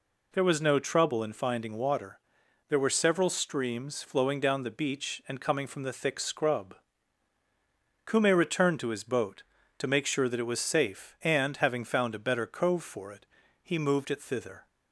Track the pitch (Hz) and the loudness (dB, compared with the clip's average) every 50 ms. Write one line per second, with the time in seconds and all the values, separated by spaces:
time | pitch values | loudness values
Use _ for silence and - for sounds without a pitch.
0 | _ _ _ _ _ _ _ 190 185 185 165 147 156 151 143 135 - - - 170 | _ _ _ _ _ _ _ 2 4 4 4 4 4 4 2 2 0 2 4 4
1 | 165 156 127 113 110 107 107 - 139 127 123 117 110 113 107 110 123 139 143 127 | 4 4 2 -2 -2 -4 -4 -4 -2 -2 -2 -2 -4 -8 -6 -4 -2 -2 -2 -2
2 | 98 95 - _ _ _ _ _ _ _ _ _ _ _ 156 139 135 135 - - | -4 -10 -16 _ _ _ _ _ _ _ _ _ _ _ 0 2 2 2 0 4
3 | - 165 160 180 185 175 - - - - - 143 131 123 117 120 131 147 - - | 2 2 4 4 0 0 0 -4 -6 -4 -2 -2 -2 -2 -4 -6 -8 -8 -10 -12
4 | - - - 139 127 135 143 139 139 139 135 135 127 117 104 - 156 139 135 139 | -12 -2 0 2 2 2 2 2 2 0 0 0 -2 -6 -4 -2 -2 -2 -2 -4
5 | - - - - _ - 139 127 - - 147 139 139 131 - 143 135 131 123 - | -6 -10 -10 -10 _ -10 -10 -6 -2 -2 -2 -2 -4 -8 -8 -6 -6 -6 -8 -4
6 | - 139 - - - - - - 156 156 147 113 98 92 - - _ _ _ _ | -4 -4 -4 -2 -8 -8 -4 0 0 0 0 0 -4 -10 -20 -20 _ _ _ _
7 | _ _ _ _ _ _ _ _ _ _ _ _ _ _ _ _ _ _ _ _ | _ _ _ _ _ _ _ _ _ _ _ _ _ _ _ _ _ _ _ _
8 | _ - - 226 208 202 190 175 165 - - - 185 180 165 131 - 117 110 101 | _ 0 2 4 6 6 6 6 4 2 4 4 4 4 4 0 -2 -4 -4 -4
9 | - - 123 123 110 98 - - - _ _ _ _ _ _ _ - 131 139 147 | -4 0 0 0 0 0 -6 -16 -20 _ _ _ _ _ _ _ -2 2 2 2
10 | 143 - - - 135 123 120 120 117 117 120 113 - - - 160 139 101 95 - | 2 0 0 0 0 0 0 -2 -2 -2 -4 -4 -4 0 2 2 2 2 -2 -12
11 | - - - _ - 165 160 143 135 143 139 - 151 135 120 123 113 - - 135 | -18 -20 -20 _ 0 0 2 2 0 -2 0 0 0 0 0 -2 -6 -2 0 0
12 | 123 117 107 107 107 127 127 120 113 - - - 175 180 180 170 151 - - 107 | 0 0 -4 -4 -2 -2 0 0 -2 -6 -2 -2 0 0 0 -2 -4 -10 -12 -12
13 | 95 101 101 101 - _ _ _ _ _ _ _ _ - 175 160 151 143 143 139 | -12 -12 -16 -18 -20 _ _ _ _ _ _ _ _ -6 -4 -2 0 2 0 0
14 | 131 - 143 - - - 131 113 - 95 95 98 - _ _ _ _ _ | 0 -2 -6 -6 -4 -6 -6 -6 -6 -10 -16 -16 -20 _ _ _ _ _